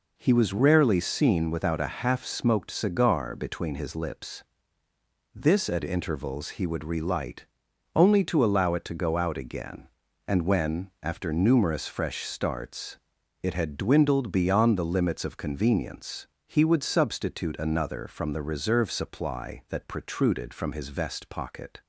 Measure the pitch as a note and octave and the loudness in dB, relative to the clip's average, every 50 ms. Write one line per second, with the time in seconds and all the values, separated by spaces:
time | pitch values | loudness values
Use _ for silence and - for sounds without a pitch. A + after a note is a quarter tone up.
0 | _ _ _ _ - B2+ A#2+ A#2+ A#2 F#2 F#2 G#2 C3 D3 D#3 D#3 D3 A#2+ G2+ F2+ | _ _ _ _ 2 4 4 4 4 2 2 4 6 6 8 6 6 6 4 2
1 | - - - - D#3 C3 F#2+ E2 E2 D#2+ D#2+ E2 - F2 D#2+ D2+ D2+ C2+ - - | 0 -2 0 4 4 4 6 4 2 2 0 0 0 0 0 0 -2 -6 -6 -4
2 | - B2 C3 B2+ - - - - - A#2+ A2+ G#2 - - - - - G2+ F2 G2+ | -2 -2 -2 -2 -4 -10 -10 0 2 2 2 2 -2 -6 -8 -4 -4 -2 0 2
3 | B2 A#2 F2+ D2 B1+ A#1 A1+ - C#2 C#2 - - F2 D#2+ C#2+ C#2+ D2+ C2+ - D#2+ | 4 4 4 2 -2 -6 -6 -6 -6 -8 -4 -4 -4 -4 -4 -4 -6 -6 -4 -6
4 | E2 C#2+ A1 _ - - - - - _ _ _ _ _ _ _ _ _ _ _ | -6 -6 -6 _ -14 -16 -16 -16 -18 _ _ _ _ _ _ _ _ _ _ _
5 | _ _ _ _ _ _ _ G#2+ A2 D3 F#3+ G3+ - - F2 E2+ C#2+ E2 F2+ F2+ | _ _ _ _ _ _ _ 0 2 4 4 4 2 -2 -2 -2 -2 -2 -2 -2
6 | - - D#2+ C#2 C#2+ C#2 C2+ D2 D2+ - - - F#2+ E2 E2 D#2 D#2+ D#2 E2+ D#2+ | -2 -2 -4 -4 -2 -6 -6 -6 -8 -10 -6 -4 -2 -2 -2 -4 -4 -4 -4 -2
7 | D#2 F2 F#2 D#2+ C#2 A#1 - - - _ _ _ _ _ _ _ _ _ _ - | -2 -2 -2 -2 -4 -8 -10 -14 -20 _ _ _ _ _ _ _ _ _ _ 6
8 | F3 G3+ G#3 G3+ F3+ - - D#3 A#2+ G#2+ G2 G2 F#2 F2 E2+ E2+ _ - E2+ - | 6 6 6 4 2 2 2 2 4 4 4 2 2 2 0 -2 _ -6 -6 -2
9 | F2 E2 D#2+ E2+ F2 E2+ D2 D2 B1+ - - C2 - - - - - - _ _ | 0 0 0 0 0 -2 -2 -6 -8 -8 -8 -8 -8 -8 -12 -14 -16 -20 _ _
10 | _ _ _ _ _ - G2+ F2+ D#2+ F2 G2 F2+ D#2 D#2 D#2+ E2+ G2 - _ _ | _ _ _ _ _ 0 0 2 4 4 2 2 2 0 -2 -4 -6 -8 _ _
11 | - E2+ E2+ - - F2 D#2 E2 F#2 A2+ C3 B2 G2+ E2 D#2 D2 - - - - | -6 -6 -6 -4 -4 -2 2 4 4 6 6 6 4 2 0 -2 -6 -8 -4 -4
12 | E2+ D2 - - - - - - - E2+ C2+ A#1+ A#1+ - - - - - - _ | -4 -4 -4 -8 -10 -10 -6 -4 -2 -2 -2 -4 -10 -10 -12 -14 -14 -14 -16 _
13 | _ _ _ _ _ _ _ _ - F#2 E2 F2+ E2 D#2 C#2+ - G2 G#2 C#3 D#3 | _ _ _ _ _ _ _ _ -4 -4 0 0 -2 -2 -2 -4 2 4 6 6
14 | D3 C3+ C#3 C#3 B2+ G#2 E2+ F#2+ F2 F2+ F#2+ G#2 A#2 A#2 A2 F2+ E2+ E2 F2 F#2 | 6 4 2 0 -2 0 0 2 2 4 4 4 4 4 4 2 0 0 0 0
15 | F2+ F2 D#2+ - - D#2 - - - D2+ C#2+ C#2+ G#2 A#2+ A#2 E2+ B1+ G#1+ G#1 - | 0 0 -2 -2 -6 -8 -8 -6 -6 -6 -2 0 2 2 2 2 0 -4 -10 -14
16 | - - - - - _ _ _ _ _ - D3 D#3 D#3+ E3 D3+ - - - F3 | -14 -14 -14 -14 -16 _ _ _ _ _ 2 2 4 4 2 0 0 -2 0 0
17 | D3+ A2+ - - - F2+ - - F#2+ E2 C#2+ - D#2+ D#2+ D#2+ E2 D#2 C#2+ - A1+ | 0 0 -2 -6 -6 -6 -4 -4 -6 -4 -4 -2 -2 0 0 0 -2 -2 -6 -8
18 | A#1 - - - E2 D2+ C#2+ D#2 D2 D2+ D#2 D2 - G#2+ A#2 A#2+ A#2 F#2 - - | -10 -12 -8 -6 -4 -4 -2 -4 -4 -4 -6 -4 -2 0 2 2 0 0 -2 -6
19 | E2 - - - E2+ D2 B1+ B1 A1 - - - _ _ - - _ - - D#2 | -6 -8 -6 -6 -6 -4 -4 -6 -8 -10 -12 -14 _ _ -8 -8 _ -8 -10 -10
20 | - - - - C#3 A#2+ F2 C2+ B1 B1 - - E2+ D2+ C2+ D2+ C#2 C#2 C#2 D#2+ | -8 -8 -4 0 2 2 2 0 -4 -10 -8 -6 -6 -4 -4 -6 -8 -6 -4 -4
21 | D#2+ D2+ - - - _ - F2 C2+ - - - - - _ - _ | -4 -4 -6 -12 -12 _ -8 -8 -8 -8 -10 -14 -14 -14 _ -20 _